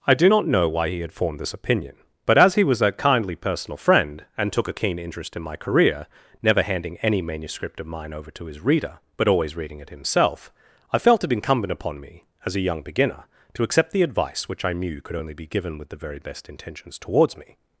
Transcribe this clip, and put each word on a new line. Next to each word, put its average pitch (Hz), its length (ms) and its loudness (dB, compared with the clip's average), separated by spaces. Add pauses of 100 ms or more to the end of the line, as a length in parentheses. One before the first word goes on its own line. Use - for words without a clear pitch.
I 135 80 8
do 160 140 6
not 208 200 6
know 95 220 4
why 82 220 0
he 90 100 -4
had 82 120 -6
formed 76 280 -4
this 71 140 -6
opinion, 85 420 -2 (280)
but 117 140 4
as 185 160 8
he 208 80 4
was 127 180 2
a 101 120 4
kindly 113 420 2
personal 80 420 -6
friend, 76 480 2 (120)
and 104 160 -2
took 117 160 0
a 87 40 -6
keen 92 240 -2
interest 85 380 -10
in 85 80 -8
my 78 140 -8
career, 104 500 2 (340)
never 104 220 4
handing 85 400 -4
any 110 180 2
manuscript 80 600 -8
of 80 60 -8
mine 80 260 -10
over 76 180 -12
to - 140 -14
his 76 160 -12
'reader,' 95 400 0 (160)
but - 100 2
always 82 300 2
reading 76 240 -8
it 73 80 -16
himself, 78 640 0 (400)
I 117 60 0
felt 240 260 4
it 135 80 -2
incumbent 107 400 0
upon 73 260 -6
me, - 240 -18 (240)
as 92 80 -4
a 98 60 0
young 85 220 -2
beginner, 120 420 -2 (300)
to 117 100 0
accept - 260 0
the 190 140 2
advice 90 440 -2
which - 160 -8
I 90 80 0
knew 87 280 -4
could - 160 -8
only 80 180 -6
be 78 140 -12
given 87 320 -4
with 76 100 -14
the - 80 -14
very 73 220 -10
best - 320 -14
intentions 78 480 -14
towards 131 400 0
me. - 180 -20 (240)